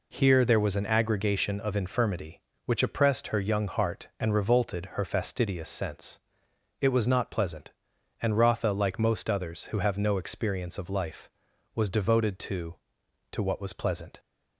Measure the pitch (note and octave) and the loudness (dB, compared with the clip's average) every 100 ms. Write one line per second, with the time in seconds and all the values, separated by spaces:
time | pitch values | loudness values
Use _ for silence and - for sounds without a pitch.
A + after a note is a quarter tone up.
0 | _ - C#3 C3 A#2 A2 G#2 G2 G2+ A2 | _ 2 4 6 6 4 4 0 0 0
1 | A2 G#2 G#2 G2+ - G2+ G#2+ G2 F#2 - | 2 0 2 0 0 -2 -2 -2 -2 0
2 | A2 F2 D#2+ - _ _ - A#2 A#2+ - | 0 -2 -8 -14 _ _ -4 0 0 2
3 | C#3+ C3 - G#2+ G2+ G#2+ G2+ - F#2 F2+ | 2 2 -2 -2 0 0 0 0 -2 -4
4 | - _ A2 G#2+ G2+ B2 A#2 F2 F2 - | -16 _ 0 2 4 2 2 -6 -6 -6
5 | G2 G2 - - G#2+ F2+ D#2+ - F2+ D2+ | -2 -2 -2 -2 -2 -2 -4 -4 -4 -6
6 | - - _ _ _ _ _ _ C3+ B2 | -10 -10 _ _ _ _ _ _ 0 2
7 | A2+ B2+ - - F#2 D#2+ - _ _ _ | 2 0 0 -2 -2 -4 -14 _ _ _
8 | _ _ A2+ G#2+ A#2 A2+ A2 G2+ G2 - | _ _ -2 4 4 4 0 2 0 2
9 | A2+ A2 - G2+ E2+ E2 - G2+ G2+ F#2+ | 0 0 -2 -2 -4 -8 -4 0 0 2
10 | G#2 G2+ - - G#2+ F#2+ F2 - F2+ G2 | 0 0 -2 -2 -2 -2 -4 -6 -2 -2
11 | E2 - - _ _ _ _ - G#2 G#2 | -2 -8 -20 _ _ _ _ -2 0 2
12 | G2 A2+ G#2+ F#2+ - F#2+ E2 - _ _ | 2 2 2 -2 -4 -4 -4 -10 _ _
13 | _ _ _ - F#2+ F#2 F#2+ - G2+ E2+ | _ _ _ -2 -2 -2 -4 -2 -2 -2
14 | E2+ - _ _ _ | -6 -16 _ _ _